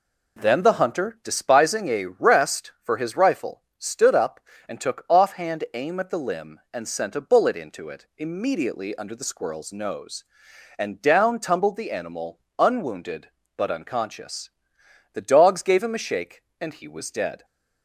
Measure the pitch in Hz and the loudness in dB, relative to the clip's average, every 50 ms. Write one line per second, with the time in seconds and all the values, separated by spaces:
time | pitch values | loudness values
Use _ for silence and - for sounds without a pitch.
0 | _ _ _ _ _ _ _ - - 107 120 165 180 226 190 - 143 120 - - | _ _ _ _ _ _ _ -2 2 2 2 6 4 2 4 4 0 0 0 -4
1 | 185 226 - _ _ 110 - - - - 131 139 160 156 214 220 202 151 117 104 | -4 -4 -8 _ _ -8 -8 -6 2 6 6 6 6 4 0 -4 -2 -2 -2 -2
2 | 95 90 90 _ 147 220 233 151 143 - - - _ - _ _ _ - 113 107 | -2 -6 -8 _ 4 4 6 4 4 0 -4 -8 _ -16 _ _ _ -4 -4 -2
3 | 127 117 - 156 185 185 - - - - - _ _ _ _ _ - - - - | -4 -6 2 4 4 4 4 0 -8 -12 -12 _ _ _ _ _ -12 -12 0 2
4 | 220 262 220 135 110 123 _ _ _ _ - - _ - - - - 135 120 - | 4 4 4 4 0 0 _ _ _ _ -20 -20 _ -14 -14 -6 -6 -6 -6 -6
5 | - - 165 180 202 196 - - 175 165 165 160 151 - - 117 131 156 175 185 | 0 4 6 6 6 4 0 -10 -8 -8 -6 -6 -8 -8 -8 -10 -8 -8 -8 -8
6 | 185 185 - - 135 110 90 80 78 78 78 _ _ _ - 120 110 - - - | -8 _ -6 -6 -4 -6 -6 -6 -8 -16 -20 _ _ _ -12 -12 -10 -8 -6 -6
7 | 117 98 - 143 139 _ 254 233 185 127 95 87 80 76 - - 82 76 71 - | -6 -6 -6 -10 0 _ 4 4 4 2 -2 -2 -10 -14 -16 -14 -14 -14 -14 -16
8 | _ _ _ _ 156 160 170 185 220 277 269 190 135 104 - - 98 101 104 - | _ _ _ _ -10 -8 -8 -6 -4 -4 -2 -2 -2 -4 -4 -6 -8 -8 -8 -8
9 | 107 98 - 117 127 - - _ 95 82 78 80 78 - 98 104 107 101 85 73 | -10 -12 -10 -10 -10 -12 -8 _ -8 -8 -8 -8 -12 -12 -12 -8 -8 -8 -8 -8
10 | 73 - - - _ _ _ _ _ - - - - - - - 104 104 98 - | -12 -14 -16 -18 _ _ _ _ _ -20 -20 -20 -20 -20 -8 -8 -6 -6 -8 0
11 | - 147 156 185 214 233 233 226 - - 175 180 190 202 196 226 220 - 110 92 | 2 4 4 6 4 2 0 -4 -2 -2 0 2 2 -2 -2 -4 -8 -6 -8 -8
12 | 85 85 85 85 82 85 - _ _ _ _ - 160 220 247 247 180 127 101 87 | -8 -10 -10 -10 -10 -10 -12 _ _ _ _ 2 2 2 2 0 -6 -6 -8 -8
13 | 82 90 82 80 - _ _ _ _ _ _ - 101 92 87 82 85 - 127 120 | -10 -10 -10 -10 -12 _ _ _ _ _ _ -4 -2 -2 -2 -6 -6 -6 -4 -4
14 | 110 104 - - - - - - - - _ _ _ _ _ _ _ _ _ _ | -4 -6 -8 -18 -16 -14 -14 -14 -14 -16 _ _ _ _ _ _ _ _ _ _
15 | _ _ _ 113 104 - 127 147 170 190 196 175 - - 185 190 226 226 226 220 | _ _ _ -12 0 6 8 8 8 8 4 0 0 2 2 2 0 -2 -6 -8
16 | - - - 90 87 _ - _ _ _ _ _ 170 160 - - - - 76 80 | -6 -4 -4 -4 -6 _ -14 _ _ _ _ _ -12 -12 -12 -14 -20 -16 -14 -14
17 | 80 - - 113 98 85 - _ _ _ _ _ _ _ _ _ | -14 -10 -6 -6 -6 -6 -6 _ _ _ _ _ _ _ _ _